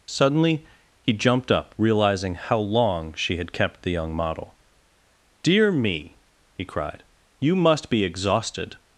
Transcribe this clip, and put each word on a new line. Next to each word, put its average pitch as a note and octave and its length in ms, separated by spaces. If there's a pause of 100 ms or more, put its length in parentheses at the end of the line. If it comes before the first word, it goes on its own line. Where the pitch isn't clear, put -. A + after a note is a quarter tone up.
Suddenly D#3 600 (360)
he - 120
jumped B2 380
up, E2+ 260
realizing G2+ 580
how A2+ 240
long G2 540
she - 240
had F2 160
kept - 300
the F#2 80
young D#2+ 240
model. D#2+ 400 (880)
"Dear G#3 280
me," F#2 460 (360)
he F#2+ 120
cried, - 380 (360)
"you D3+ 160
must E3 340
be A2 140
exhausted!" F#2 760 (200)